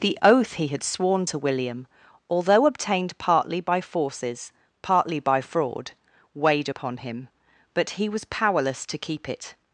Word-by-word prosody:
The 205 - +1
oath 225 +3 +7
he 160 -3 -2
had 140 -1 -6
sworn 185 0 +1
to 155 -3 -3
William, 130 -2 -3 0.4
although 195 +9 +5
obtained 185 - 0
partly 170 0 +2
by 180 0 0
forces 135 -8 -5 0.3
partly 175 -4 +2
by 135 -1 +2
fraud, - - -4 0.4
weighed 145 -1 +2
upon 130 -2 -6
him, 125 0 -10 0.4
but 175 - 0
he 210 +3 -3
was 215 0 -5
powerless 155 - 0
to 155 - -5
keep 155 0 -8
it. - - -9
160 Hz, 155 wpm, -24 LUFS, 135-185 Hz, 0.4 s, oath